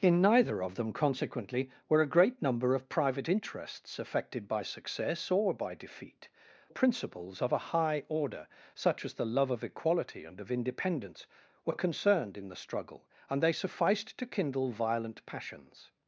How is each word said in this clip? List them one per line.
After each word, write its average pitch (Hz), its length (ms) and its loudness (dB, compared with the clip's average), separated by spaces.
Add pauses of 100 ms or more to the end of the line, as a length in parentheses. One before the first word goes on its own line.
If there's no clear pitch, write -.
In 175 180 6
neither 180 440 4
of 92 120 -4
them, 113 180 -2
consequently, 131 760 0 (180)
were 156 140 6
a 151 60 4
great 175 340 4
number 127 320 2
of 135 160 -2
private 135 400 0
interests - 720 -4
affected 113 480 -4
by 107 160 -2
success - 680 -6
or 196 240 2
by 143 220 -4
defeat; - 540 -16 (380)
principles 92 720 0
of 123 100 2
a 131 220 0
high 156 380 2
order, 131 380 -2 (260)
such - 320 0
as 127 80 -6
the 127 100 -4
love 131 260 2
of 120 140 -2
equality 127 640 -2
and 92 160 -12
of 101 100 -6
independence, 123 760 -4 (380)
were - 140 -2
concerned 156 580 2
in 98 120 -10
the 92 80 -10
struggle, - 520 -8 (220)
and 139 100 0
they 165 120 2
sufficed - 640 0
to 254 100 -6
kindle 135 440 0
violent 113 540 -2
passions. - 680 -14 (140)